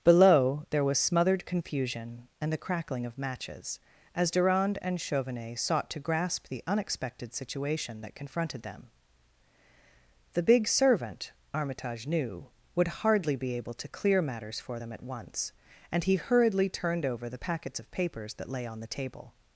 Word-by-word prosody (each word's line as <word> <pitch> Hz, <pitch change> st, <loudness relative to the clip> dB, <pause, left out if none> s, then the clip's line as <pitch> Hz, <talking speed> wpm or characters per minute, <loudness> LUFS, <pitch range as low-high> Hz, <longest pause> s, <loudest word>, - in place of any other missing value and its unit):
Below 160 Hz, -6 st, +8 dB
there 150 Hz, -1 st, +3 dB
was 140 Hz, 0 st, +3 dB
smothered 180 Hz, +2 st, +5 dB
confusion 125 Hz, -8 st, -4 dB
and 155 Hz, 0 st, -2 dB
the 155 Hz, -, 0 dB
crackling 155 Hz, -10 st, -3 dB
of 120 Hz, +2 st, -9 dB
matches 135 Hz, -2 st, -5 dB, 0.4 s
as 175 Hz, -1 st, +3 dB
Durand 185 Hz, +3 st, +3 dB
and 180 Hz, -1 st, -2 dB
Chauvenet 125 Hz, -6 st, -3 dB
sought 160 Hz, -3 st, +2 dB
to 155 Hz, -, -4 dB
grasp 165 Hz, +4 st, -1 dB
the 130 Hz, -3 st, -7 dB
unexpected 130 Hz, -, -3 dB
situation 135 Hz, -3 st, -3 dB
that 110 Hz, -, -12 dB
confronted 140 Hz, -3 st, -5 dB
them. -, -, -12 dB, 1.4 s
The 175 Hz, -, +1 dB
big 230 Hz, +3 st, +7 dB
servant, 260 Hz, -4 st, +4 dB, 0.2 s
Armitage 130 Hz, -5 st, -4 dB
knew, 135 Hz, -, -2 dB, 0.3 s
would 175 Hz, 0 st, +4 dB
hardly 185 Hz, -5 st, +2 dB
be 130 Hz, -1 st, -4 dB
able 120 Hz, 0 st, -6 dB
to 130 Hz, -, -8 dB
clear 195 Hz, +4 st, +3 dB
matters 115 Hz, -7 st, -5 dB
for 120 Hz, -2 st, -7 dB
them 115 Hz, -1 st, -9 dB
at 110 Hz, -, -12 dB
once, 125 Hz, -2 st, -5 dB, 0.4 s
and 175 Hz, 0 st, 0 dB
he 190 Hz, 0 st, +5 dB
hurriedly 195 Hz, 0 st, +4 dB
turned 170 Hz, -3 st, -2 dB
over 120 Hz, -2 st, -3 dB
the 125 Hz, +1 st, -10 dB
packets 155 Hz, -6 st, -4 dB
of 115 Hz, -, -16 dB
papers 115 Hz, -12 st, -4 dB
that -, -, -10 dB
lay 125 Hz, -2 st, -4 dB
on 110 Hz, -1 st, -9 dB
the 115 Hz, -, -9 dB
table. 130 Hz, +3 st, -8 dB
145 Hz, 165 wpm, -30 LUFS, 120-175 Hz, 1.4 s, Below